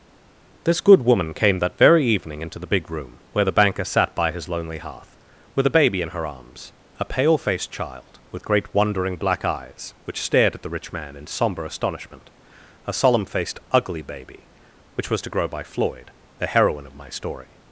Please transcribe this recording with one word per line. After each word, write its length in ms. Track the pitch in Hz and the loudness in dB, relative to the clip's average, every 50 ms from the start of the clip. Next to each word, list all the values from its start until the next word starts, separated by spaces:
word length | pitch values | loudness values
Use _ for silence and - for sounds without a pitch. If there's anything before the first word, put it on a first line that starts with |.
| _ - - - - - _ - _ - - - - | _ -20 -20 -20 -20 -20 _ -20 _ -20 -20 -4 0
This 160 | 165 170 - | 0 0 4
good 220 | - 196 202 151 | 8 8 8 8
woman 300 | 120 120 120 98 85 80 | 10 4 4 4 2 -2
came 260 | 78 - 110 104 95 90 | 0 2 4 4 4 4
that 180 | 87 90 - | 0 -2 4
very 300 | - 127 143 170 165 139 | 6 6 8 8 6 4
evening 340 | 120 110 95 - 82 76 76 | 2 2 0 -2 -6 -8 -8
into 180 | 80 82 - 82 | -8 -8 -8 -10
the 100 | 82 82 | -4 -2
big 200 | 104 95 78 - | -2 -2 0 -4
room, 300 | 82 78 69 62 60 - - _ | -8 -8 -8 -10 -16 -20 -20 _
where 100 | - 107 | 0 0
the 80 | 101 95 | 0 2
banker 320 | 82 107 104 98 92 - | 4 4 4 4 2 -2
sat 320 | 92 - - 117 92 - - | -6 0 2 0 0 0 0
by 160 | - 85 82 | -2 -2 -2
his 160 | 80 85 80 | -2 -6 -6
lonely 320 | 95 87 85 82 82 80 78 | -6 -6 -6 -6 -6 -10 -10
hearth, 400 | - 78 67 64 - - - _ _ _ - _ - _ _ | -10 -12 -14 -14 -18 -20 -20 _ _ _ -20 _ -20 _ _
with 100 | 139 127 | 0 0
a 100 | 131 117 | 2 4
baby 240 | 160 151 131 95 90 | 4 4 4 2 0
in 80 | 85 82 | -4 -4
her 180 | - 87 80 | -4 -6 -6
arms 460 | 76 69 64 60 62 - - - - - _ _ _ - - | -6 -8 -12 -16 -18 -18 -18 -18 -18 -20 _ _ _ -8 -8
a 40 | - | -8
pale 320 | - - 131 135 156 165 | -4 -2 0 2 2 2
faced 320 | 143 - 110 95 90 - - | 2 0 -2 -2 -2 -4 -10
child, 500 | - - 90 71 64 65 - - - - - - | -8 -8 -8 -8 -8 -16 -18 -20 -20 -20 -18 -12
with 140 | - 113 - | -12 -10 -2
great 280 | - 104 104 104 - | 0 0 0 0 0
wondering 440 | - 101 104 104 101 95 92 92 92 | 0 0 2 2 0 -2 -2 -4 -4
black 280 | 82 98 95 90 - - | -2 0 -2 0 0 0
eyes, 480 | 90 80 69 65 64 - - - - - _ _ | -4 -4 -4 -8 -14 -14 -16 -16 -16 -16 _ _
which 160 | - - - | -10 -10 -8
stared 340 | - - - 131 117 98 - | -4 0 2 4 4 4 0
at 80 | - | -4
the 60 | - 82 | -8 -6
rich 240 | 82 82 - - | -6 -6 -8 -8
man 240 | - 82 78 71 71 | -10 -10 -10 -10 -12
in 100 | 71 73 | -14 -14
sombre 400 | - - - 120 110 92 80 80 | -12 -2 -2 -2 0 0 -4 -6
astonishment; 640 | 78 - - - 98 82 80 - - 71 69 - - _ _ - - - - - - - _ - | -8 -6 -4 -4 -4 -4 -6 -12 -16 -18 -20 -20 -20 _ _ -20 -20 -20 -20 -20 -20 -20 _ -10
a 60 | - | -6
solemn 320 | 98 - - 131 123 113 98 | -4 2 4 4 4 4 0
faced, 340 | - - 95 87 - - - - - | 0 -2 -2 -2 -2 -6 -12 -6 2
ugly 300 | - 127 - - 87 80 | 2 2 2 0 -8 -8
baby, 440 | 76 73 73 69 65 - - - - _ _ _ - - _ _ _ _ _ | -8 -10 -12 -12 -14 -16 -20 -20 -20 _ _ _ -20 -20 _ _ _ _ _
which 160 | - - - | -8 -4 -4
was 100 | 117 101 | -4 -4
to 80 | - 90 | -4 -4
grow 200 | - 98 85 82 | -2 -2 -2 -2
by 160 | - 76 76 | -4 -8 -10
Floyd, 480 | - - - 113 82 67 64 62 - - _ - _ _ _ | -8 -4 -2 -2 -2 -2 -8 -18 -20 -20 _ -20 _ _ _
the 80 | 92 | -8
heroine 400 | - - 117 110 92 78 73 71 | 0 2 4 4 4 2 -2 -10
of 80 | 69 69 | -14 -16
my 140 | 71 71 67 | -18 -16 -14
story. 480 | - - - 87 73 65 65 - - - _ - | -12 -8 -8 -8 -8 -8 -12 -18 -20 -20 _ -20